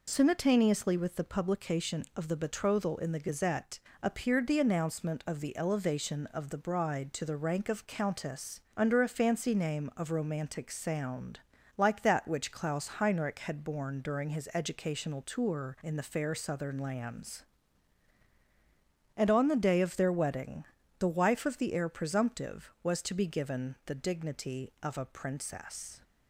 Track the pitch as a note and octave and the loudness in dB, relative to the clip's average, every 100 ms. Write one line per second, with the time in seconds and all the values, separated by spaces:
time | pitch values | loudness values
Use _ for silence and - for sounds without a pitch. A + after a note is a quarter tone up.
0 | - - C#4 F4 C#4 B3 A3 G3+ - F3+ | -2 4 6 6 6 8 6 4 2 0
1 | F3 - E3+ G3+ F3+ G3 - E3+ - D#3+ | 0 -2 -2 -2 0 -2 0 -2 0 -4
2 | - - D#3+ D#3+ D#3 - G3+ G#3 F#3 D#3 | -6 -8 -4 -2 -4 0 2 2 0 -2
3 | E3 D#3+ D3+ D3 F#3 C#3 - - - - | -4 -2 -4 0 0 0 -6 -18 -18 -4
4 | F#3+ - B3 B3+ B3 D4+ C4 F3 D#3+ - | -4 -2 2 2 2 4 4 4 0 -2
5 | E3+ D#3 - D3+ D3 - E3+ G#3 F3+ D3 | -4 -4 -4 -4 -6 -2 0 2 0 0
6 | - D3 D3 - C#3 D3 F3 F3+ D#3+ C#3 | -2 -4 -4 -8 -6 -8 -4 -2 0 -2
7 | C#3 - D#3 D3 D#3+ F#3 G#3 G#3+ - - | -6 -6 -6 -2 -2 0 -2 -4 -6 -2
8 | G3+ - C#3 C3 - - _ - A3 A#3+ | -2 -2 -6 -8 -12 -14 _ 0 4 6
9 | B3 - A#3 A3+ B3 G#3 D#3+ D3+ D3 - | 4 4 2 4 2 2 2 0 -4 -6
10 | D#3 E3 D3+ D#3 D3+ - - - - D#3 | -2 0 0 -4 -4 -8 -10 -6 -4 -2
11 | C3 B2+ B2 - _ _ - - G3+ G#3+ | -4 -6 -10 -12 _ _ -16 2 4 6
12 | A3+ F3 - D3+ - - E3 D3 - - | 4 4 2 -4 -4 -4 -2 -2 -4 0
13 | G#3+ F3+ D3 - - D3 D3 D3 C3+ C#3 | 2 2 0 -4 -8 -6 -4 -4 -4 -4
14 | C#3+ C#3+ D3 D3+ C#3+ E3+ D#3 D#3 D#3+ D3 | -4 -4 -2 -4 -2 -2 -2 -4 -4 -4
15 | E3 C#3 - - A#3 D3+ C3+ C#3 D#3+ D3+ | -4 -6 -6 -2 0 0 -4 -6 -4 -4
16 | - D#3+ D3+ D#3 - C#3 C#3+ C#3 C#3 B2+ | -2 -2 -2 -2 -4 -4 -4 -4 -4 -4
17 | A#2+ A2+ - - _ _ _ _ _ _ | -6 -8 -12 -14 _ _ _ _ _ _
18 | _ _ _ _ _ _ _ _ _ _ | _ _ _ _ _ _ _ _ _ _
19 | _ - G#3+ A3 C#4 C#4+ G3 F3+ F#3 - | _ 0 6 6 6 4 4 4 2 4
20 | F#3 F3 D3 C#3 C3 C#3+ - _ _ _ | 2 4 2 0 -8 -12 -14 _ _ _
21 | F#3 E3 F#3 A#3 D4 B3 B3 F3 E3+ - | 0 4 4 4 0 0 0 0 -2 -2
22 | D#3+ G3 A#3 - C#3 - - _ F3 F3 | 0 2 2 0 -8 -8 -16 _ -2 -2
23 | - F3+ F#3 D#3 C#3 B2+ B2+ C3+ - C#3 | -2 -2 0 0 -2 -4 -4 -8 -8 -4
24 | F#3 E3+ D#3+ C#3 C#3 C3 C3 _ D3+ C3+ | -2 -2 -4 -6 -6 -6 -8 _ -6 -6
25 | C3 - C#3 C#3 - - - - - - | -8 -6 -6 -6 -8 -10 -12 -12 -14 -16
26 | _ _ | _ _